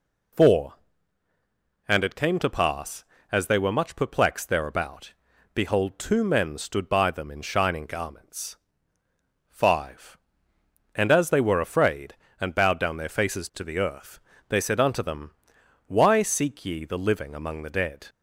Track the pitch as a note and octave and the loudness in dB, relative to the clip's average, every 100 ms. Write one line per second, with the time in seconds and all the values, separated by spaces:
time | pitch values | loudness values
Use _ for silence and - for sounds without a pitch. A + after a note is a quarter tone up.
0 | _ _ _ - D#3 E2+ C#2 - _ _ | _ _ _ 6 6 6 0 -16 _ _
1 | _ _ _ _ _ _ _ _ - G2+ | _ _ _ _ _ _ _ _ 0 0
2 | F#2 - D3+ F3+ C#3 - E2+ C#2+ D2 - | 0 -2 -2 0 -2 2 0 0 -10 -16
3 | _ _ _ G#2 F#2 G#2+ F#2+ A#2 E3 - | _ _ _ -2 2 2 2 0 -4 -6
4 | C3+ - F#2+ - - F2 D2+ E2+ D2 C#2 | -4 2 0 0 -4 -2 -2 -4 -6 -10
5 | - _ _ _ _ - F#2+ G2+ G2 - | -20 _ _ _ _ -6 0 0 0 -4
6 | - A3 G#3+ C3+ E2 D2 - G2+ F2+ G2 | -2 0 2 0 0 -6 -6 -6 0 2
7 | F#2 E2 D2 D2 - G2+ F#2+ E2 D2+ E2 | 2 -2 -12 -12 -4 0 0 -2 -8 -8
8 | E2 C2+ _ - - - _ _ _ _ | -10 -12 _ -14 -14 -14 _ _ _ _
9 | _ _ _ _ _ - G#2+ E2 C#2 - | _ _ _ _ _ 2 2 2 -2 -18
10 | - _ _ _ _ _ _ _ _ - | -20 _ _ _ _ _ _ _ _ -2
11 | G#2+ E3 E3+ D3 A2 F#2 E2 - B2+ C#2+ | 4 4 4 2 4 2 2 2 2 0
12 | C#2 - _ _ F#2+ F2 F#2+ F2 E2+ D#2+ | -14 -20 _ _ -4 2 2 2 -2 -4
13 | D#2 - G2+ G2 E2 - - D#2+ F#2+ C#2 | -6 -2 -2 -4 -10 -12 -8 -4 -4 -4
14 | - - _ _ _ G#2 - G#2+ C3+ B2 | -20 -20 _ _ _ -2 0 0 0 0
15 | A2+ D2+ D2+ _ _ _ _ _ _ F#2+ | -6 -8 -12 _ _ _ _ _ _ 4
16 | F3 A3 G#3 - D3 - G2 E2 D#2 F#2 | 4 4 0 -2 -2 -4 -8 -6 -6 -2
17 | G2 G#2+ C#2+ D2 D#2 D#2 D#2 F#2 F2 D2+ | 0 0 -4 -8 -8 -8 -6 -2 -4 -6
18 | - _ | -20 _